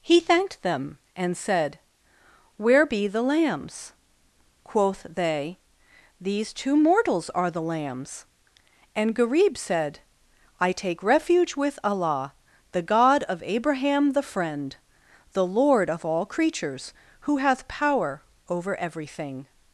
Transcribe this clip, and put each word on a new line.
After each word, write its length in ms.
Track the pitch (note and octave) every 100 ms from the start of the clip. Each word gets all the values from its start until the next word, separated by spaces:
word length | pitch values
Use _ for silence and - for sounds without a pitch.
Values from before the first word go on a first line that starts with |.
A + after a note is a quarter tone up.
He 160 | - E4+
thanked 440 | E4+ F4 F#4+ -
them 340 | F#3 C#3+ C#3+ D3+ _
and 220 | - F3+ F3
said, 400 | - F#3 D3 - _ _ _ _ _ _ _ -
"Where 300 | G#3+ C4+ D4+
be 200 | G#3+ G3+
the 160 | G#3+
lambs?" 680 | B3 D4+ D#4 D#3 - - - _ _ _ _ _ _ _
Quoth 420 | - A3 G3 G3 E3
they, 540 | E3 E3+ D3+ D3 F3+ _ _ _ - _ _
"These 360 | F#3 G3+ A3
two 200 | - C4+
mortals 540 | D4 D#4 G4 A4+ F#3+ -
are 200 | - F3+
the 120 | E3
lambs." 640 | D#3+ E3 C#3+ B2+ C#3 - - _ _ _ _ _ _ A3
And 180 | G#3+
Gharib 440 | A3 A#3 D4 G4 B3+
said, 420 | - E3+ D3 - _ _ _ _ _ _
"I 140 | F3+
take 320 | F#3 F#3+ E3+
refuge 500 | F#3+ D4+ - F4 F4
with 240 | - C#4+ -
Allah 500 | G#3 G3+ E3 C#3+ C#3 _ _ _ _
the 100 | F3+
God 420 | E3+ G#3+ B3 C#4+
of 180 | - F3+
Abraham 720 | - A3 C#4+ C4+ C#4 C#4+ C#4+
the 80 | C#4
Friend, 520 | C4+ G3 E3 D3 C3+ - _ _ _ _ _
the 120 | F#3+ F3+
Lord 440 | G3+ C#4+ B3 E3
of 160 | E3 E3
all 180 | D#3+
creatures, 680 | G#3 - D#4+ - D3+ C3+ - _ _ _ -
who 80 | C#4+
hath 320 | C#4 C4 -
power 560 | - D4 C4+ D#3 C3+ _ _ -
over 280 | F3 F3+ F#3+
everything!" 720 | F3 D#3+ D3 - D3 C3 C#3+ _ _